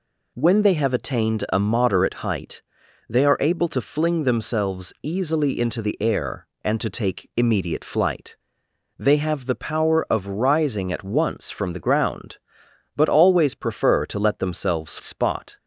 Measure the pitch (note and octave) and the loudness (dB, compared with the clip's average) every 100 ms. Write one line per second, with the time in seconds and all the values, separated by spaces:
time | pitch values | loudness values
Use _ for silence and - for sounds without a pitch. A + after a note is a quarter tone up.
0 | _ _ _ - D#3 G#3 G3+ D#3+ C#3 B2+ | _ _ _ 0 4 4 4 2 0 0
1 | - B2 A2 A2 G2+ G2 G#2 A#2 B2 F#2+ | -2 0 0 0 0 0 2 2 2 2
2 | F#2 - G#2 D#2 - - _ _ _ _ | 0 -2 -4 -4 -6 -18 _ _ _ _
3 | - A#2 C#3+ - D3+ E3+ B2+ B2+ - - | -2 0 2 2 0 0 -2 -2 -4 -2
4 | E3+ E3+ C3 A#2 - A2+ G2 F#2 F2 - | 0 0 0 0 0 0 0 -2 -6 -6
5 | D3 F3+ D#3+ D#3+ C#3+ - A#2 A#2 G#2 - | -6 -4 -2 0 0 0 -2 -2 -4 0
6 | A2+ G2 C#2 G1+ _ _ - A2 A2 - | 0 0 -2 -8 _ _ -4 -2 -2 -2
7 | G2+ - - - A#2+ G#2+ E2+ D#2 - A2 | -2 -4 -6 -2 2 2 0 -6 -4 -2
8 | F2+ - - - _ _ _ _ _ - | -2 -2 -14 -20 _ _ _ _ _ -4
9 | A2+ D3 D#3 D3+ B2 A#2+ - D#3 D#3+ D#3+ | 2 2 0 -4 -4 -6 -4 -2 2 0
10 | - G#2+ F#2+ G2 C3 D#3 D3+ G#2+ F#2 F2+ | 0 -2 -2 -2 2 2 0 -2 -2 -4
11 | F#2+ A#2+ D3 - - - F#2 E2+ B2 D3 | -2 -2 -2 -4 -10 -4 -4 -2 0 0
12 | A2+ G1+ - - _ _ _ _ _ - | 0 -4 -14 -20 _ _ _ _ _ 0
13 | D#3 C#3+ F#3 F3+ D3 - A#2 - C3 E2+ | 2 6 6 6 2 0 -6 0 2 2
14 | D2+ G#2+ G#2 - F#2+ F2 G2 E2 D#2+ - | 0 0 0 0 -4 0 0 -2 -4 -6
15 | - - A#2 D#2 - - | -6 -2 -2 -2 -10 -20